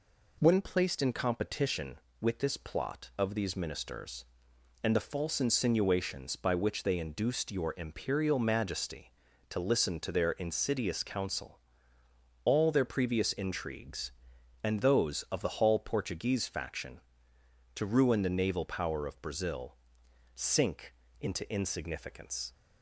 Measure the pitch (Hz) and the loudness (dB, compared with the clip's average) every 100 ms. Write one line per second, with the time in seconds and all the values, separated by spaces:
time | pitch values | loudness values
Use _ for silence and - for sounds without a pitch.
0 | _ _ _ - 156 185 - 185 180 - | _ _ _ 4 6 6 2 0 0 0
1 | 135 - 123 117 - - 139 - 69 - | 0 0 -2 0 -4 0 -2 -2 -6 -10
2 | _ _ 113 - 139 - - - 57 - | _ _ -2 0 -4 -4 -6 -4 -4 -8
3 | - - 98 104 98 95 82 73 - 58 | -14 -2 -2 0 -2 -2 -4 -4 -8 -10
4 | 50 - - _ _ _ _ _ 113 110 | -10 -14 -16 _ _ _ _ _ 2 2
5 | - 143 156 - 123 - 123 113 95 90 | 0 -4 -2 0 2 2 2 4 4 4
6 | - 67 67 - 92 90 104 - 101 90 | 0 -8 -10 -2 0 2 0 0 -2 0
7 | 80 76 113 123 - 98 82 82 80 - | -2 -2 -2 -2 -4 -2 -2 -4 -10 -8
8 | - 143 156 135 113 113 98 - - 67 | -4 0 2 2 2 2 0 -4 -6 -10
9 | - _ _ _ _ 90 90 113 - 82 | -16 _ _ _ _ -4 0 2 0 -2
10 | - 87 85 - 87 - - 143 104 - | -2 2 2 0 -4 -4 -2 0 -2 -4
11 | - 101 98 - - - _ _ _ _ | -6 -4 -4 -6 -10 -20 _ _ _ _
12 | _ _ _ _ - 143 160 147 127 - | _ _ _ _ 4 6 6 4 2 0
13 | 123 117 101 - 95 - - 67 71 - | 2 2 0 0 -4 -4 -8 -10 -12 -10
14 | - - - - - - 107 107 127 135 | -12 -14 -20 -20 -20 -6 -2 2 4 4
15 | 78 73 - 92 87 - 110 110 - 110 | 4 -2 -6 -4 -4 2 4 4 0 -4
16 | - 82 120 127 - - 62 - 65 64 | -2 -4 0 0 -2 -6 -6 -8 -10 -14
17 | _ _ _ _ _ _ _ - 101 120 | _ _ _ _ _ _ _ -6 2 4
18 | 131 110 95 90 95 90 80 - 85 78 | 6 4 4 2 2 0 -4 -2 -2 0
19 | 71 - 78 78 90 69 62 - _ _ | -4 -6 -10 -4 -4 -4 -10 -14 _ _
20 | _ _ _ - - - 117 76 - _ | _ _ _ -8 0 2 2 -2 -14 _
21 | _ - 143 95 - 101 95 - 78 78 | _ -8 -6 -6 -4 -4 -2 -4 -6 -8
22 | - - - - - _ _ _ | -8 -14 -12 -10 -10 _ _ _